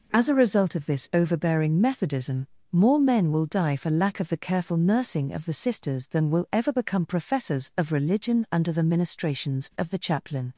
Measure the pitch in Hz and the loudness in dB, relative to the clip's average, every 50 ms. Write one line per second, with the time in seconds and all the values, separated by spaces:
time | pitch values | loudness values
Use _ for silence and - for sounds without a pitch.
0 | _ _ - 226 233 285 285 269 254 214 - 208 196 170 - 165 147 - 143 135 | _ _ 0 2 2 4 4 4 4 4 4 2 0 2 -2 -4 -2 -2 -2 -2
1 | - - - 170 170 160 170 151 175 165 160 160 156 156 156 170 214 262 269 - | -2 0 2 0 2 2 0 0 0 0 2 2 2 2 2 2 2 2 0 -2
2 | 196 143 143 131 131 - 131 131 135 - - - - _ - 175 190 240 285 302 | -4 -2 -2 -4 -2 -2 -4 -4 -6 -8 -14 -20 -12 _ 2 4 4 6 6 4
3 | 277 262 247 220 180 156 151 156 160 156 - 196 170 151 139 139 - 165 156 160 | 4 4 4 4 2 2 2 0 0 0 0 0 0 0 0 -2 0 0 0 2
4 | 185 202 - - 180 - 165 - - - 185 180 175 - 175 170 170 185 214 247 | 2 0 -2 -4 -4 -4 -4 -6 -2 -2 -2 -2 0 0 0 2 4 4 2 2
5 | 254 - - 156 139 139 170 165 156 170 151 - - 247 226 - - 147 135 127 | 0 -2 -2 -2 -4 -2 -4 -6 -4 -4 -4 -2 -2 -2 -4 -2 -4 -4 -4 -4
6 | 127 - - 160 156 151 156 170 175 _ - 220 233 294 240 254 233 - 190 196 | -6 -4 -2 0 0 2 0 0 -2 _ -2 -2 -2 0 -2 -2 -4 -2 -2 -2
7 | 165 - - 175 - - 269 262 - - 151 135 135 - _ - 165 151 151 143 | -2 -2 -4 -4 -2 -2 -4 -2 -2 -2 -4 -4 -4 -4 _ -4 -2 0 0 0
8 | 143 156 190 214 - 240 233 233 220 _ - 170 165 175 156 170 160 165 170 170 | 0 0 0 -2 0 0 0 0 0 _ 0 0 0 0 0 0 2 2 2 2
9 | 175 - - - - 156 139 - - 143 135 135 135 - _ - 180 165 196 180 | 0 -2 -4 -4 -2 -4 -2 -2 -4 -4 -4 -4 -6 -6 _ -6 -6 -4 -4 -6
10 | - - 160 135 _ - 151 131 123 127 131 | -2 -2 -2 -2 _ -6 -6 -6 -6 -6 -8